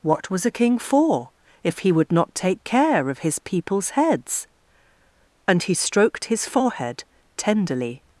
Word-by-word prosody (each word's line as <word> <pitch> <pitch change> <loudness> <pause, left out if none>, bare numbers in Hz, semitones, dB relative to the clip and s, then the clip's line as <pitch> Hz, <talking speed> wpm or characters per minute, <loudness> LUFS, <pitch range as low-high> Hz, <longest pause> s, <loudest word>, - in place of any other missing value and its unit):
What 160 +3 0
was 190 +1 -2
a 240 - +2
king 240 +1 +2
for 285 +6 +2 0.3
if - - -2
he 190 - +3
would 160 -1 +2
not 170 0 +2
take 185 0 -2
care 255 - +2
of 140 - -5
his 160 -2 -1
people's 195 +2 -3
heads! 300 +2 0 1.0
And 180 -3 +4
he 185 - 0
stroked 205 +5 +2
his 225 -1 -1
forehead 225 - -2 0.3
tenderly. 135 - -2
190 Hz, 155 wpm, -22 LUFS, 160-240 Hz, 1.0 s, And